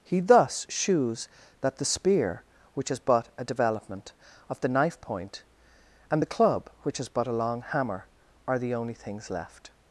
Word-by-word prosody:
He 180 0 0
thus 235 +7 +7
shews 130 - 0 0.3
that 135 - -1
"the 140 - -4
spear, 190 +7 +2 0.3
which 135 -1 -4
is 135 -4 -3
but 115 -2 +3
a 125 - -8
development 110 -5 -2 0.4
of - - -7
the - - +2
knife 140 +5 +2
point, - - -9 0.7
and 155 +1 +2
the 155 - +1
club, 225 -3 +3
which 145 -2 -4
is 125 - -6
but 120 0 -1
a 120 - -3
long 115 +1 -2
hammer, 125 -10 -3 0.4
are 130 0 +1
the 125 0 -3
only 115 0 -4
things 105 -1 -12
left." - - -9
125 Hz, 175 wpm, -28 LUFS, 115-150 Hz, 0.7 s, thus